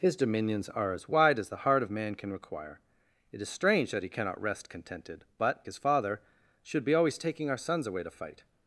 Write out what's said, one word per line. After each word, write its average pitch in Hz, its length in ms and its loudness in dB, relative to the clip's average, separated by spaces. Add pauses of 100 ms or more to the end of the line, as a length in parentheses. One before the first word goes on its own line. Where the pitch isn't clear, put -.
His 180 140 4
dominions 110 520 0
are 101 260 -2
as 87 140 -8
wide 151 300 6
as 104 120 -6
the 98 80 -8
heart 135 260 4
of 101 80 -4
man 107 240 -4
can 101 180 -8
require. 76 460 -10 (520)
It - 80 -10
is 101 100 -6
strange 185 420 2
that 104 100 -2
he 90 80 -6
cannot 98 320 -4
rest 101 260 -4
contented, 85 580 -12 (120)
but, - 300 0
his 98 120 -12
father, 117 420 2 (440)
should 147 200 -2
be 143 120 4
always 165 200 4
taking 156 320 -4
our 135 80 0
sons 139 300 -2
away 92 160 -4
to 82 80 -8
fight. - 320 -12 (240)